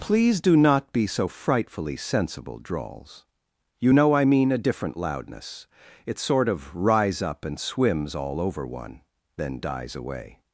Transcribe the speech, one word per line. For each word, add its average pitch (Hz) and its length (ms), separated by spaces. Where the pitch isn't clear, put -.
"Please 220 400
do 175 160
not 147 340
be 110 160
so 95 220
frightfully 87 640
sensible, 69 640
Drawls. 60 640
You 127 140
know 147 220
I 143 100
mean 135 260
a 131 80
different 113 380
loudness. 69 720
It 117 120
sort 131 300
of 76 260
rise 101 480
up 80 220
and 73 160
swims 80 560
all 69 240
over 78 260
one, 62 360
then 67 240
dies 64 340
away." 62 460